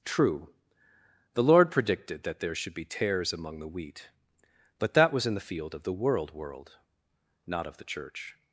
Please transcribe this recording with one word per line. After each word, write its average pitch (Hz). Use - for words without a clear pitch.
True, 80
the 120
Lord 165
predicted 98
that -
there 82
should -
be 82
tares 98
among 80
the 78
wheat, 80
but -
that 160
was 120
in 110
the 98
field 80
of 76
the 95
world 98
world, 71
not 87
of 71
the -
Church. -